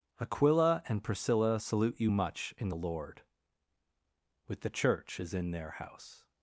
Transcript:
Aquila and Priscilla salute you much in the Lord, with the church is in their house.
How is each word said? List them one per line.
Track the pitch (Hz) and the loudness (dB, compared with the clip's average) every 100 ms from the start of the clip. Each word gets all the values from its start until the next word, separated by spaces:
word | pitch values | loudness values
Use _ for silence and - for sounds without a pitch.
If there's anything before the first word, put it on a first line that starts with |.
| _ _ | _ _
Aquila | 127 - 147 160 165 165 - | -6 2 4 6 4 2 0
and | 107 | -4
Priscilla | - 101 - 113 110 110 | -2 -4 2 2 4 0
salute | - 107 113 - | 0 2 2 2
you | 110 | 2
much | 101 85 - - - | 2 0 -4 -14 -6
in | 98 | -6
the | 85 | -4
Lord, | 85 82 76 - _ _ _ _ _ _ _ _ _ _ _ _ - | -4 -4 -8 -14 _ _ _ _ _ _ _ _ _ _ _ _ -12
with | 101 | -6
the | 107 | -6
church | - 135 95 - - | 0 0 0 -6 -10
is | 87 | -6
in | 92 87 | -4 -4
their | 85 78 | -4 -8
house. | - - - - - _ _ | -10 -14 -14 -20 -20 _ _